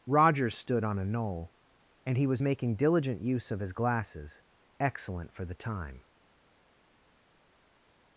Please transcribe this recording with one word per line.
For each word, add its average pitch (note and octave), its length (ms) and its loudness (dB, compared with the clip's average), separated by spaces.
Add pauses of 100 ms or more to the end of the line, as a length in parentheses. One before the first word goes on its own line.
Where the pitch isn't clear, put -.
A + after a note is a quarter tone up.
Rogers C#3 500 4
stood A#2+ 260 0
on G#2+ 140 0
a F#2+ 80 0
knoll, G2+ 480 -4 (540)
and B2+ 100 0
he C#3 80 2
was C3 160 0
making C3 380 0
diligent C#3 420 2
use A#2+ 320 -2
of G#2 80 -2
his F#2+ 140 -4
glasses, A2 680 -4 (360)
excellent F#2 540 -4
for F#2+ 120 -8
the E2+ 100 -10
time. D#2+ 480 -10 (2250)